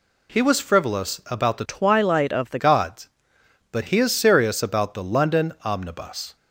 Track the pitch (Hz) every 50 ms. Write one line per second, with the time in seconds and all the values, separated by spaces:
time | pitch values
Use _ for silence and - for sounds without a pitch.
0 | _ _ _ _ _ _ - 214 254 277 269 - - - 202 196 156 120 104 98
1 | 95 - - - _ - 123 110 123 117 113 - 113 - - - 190 196 214 220
2 | 214 190 165 156 143 139 - 127 131 - - 123 - 151 156 120 87 82 - -
3 | - _ _ _ _ _ _ _ _ _ _ _ _ _ - 117 - - 180 214
4 | 254 233 - - - 220 202 147 117 107 104 - - 104 110 110 104 101 _ 104
5 | 92 92 110 135 151 156 156 160 160 160 - _ - 110 104 95 92 87 82 -
6 | - - - - - - - _ _ _